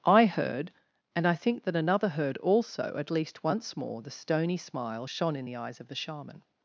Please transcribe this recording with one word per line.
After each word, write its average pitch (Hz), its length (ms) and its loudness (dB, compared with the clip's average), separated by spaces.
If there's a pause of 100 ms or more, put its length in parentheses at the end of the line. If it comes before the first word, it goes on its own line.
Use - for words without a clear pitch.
I 214 200 8
heard 147 460 0 (440)
and 170 120 2
I 175 80 4
think 240 300 0
that 170 120 -2
another 180 340 2
heard 139 280 -2
also, 175 580 2
at 143 140 -6
least 160 340 -4
once - 320 -2
more 117 260 -6
the 135 100 -12
stony 165 460 0
smile 120 500 -6
shone 160 300 -2
in 131 100 -6
the 123 120 -8
eyes 117 240 -10
of 117 80 -16
the 135 60 -12
Shaman. 147 480 -10 (220)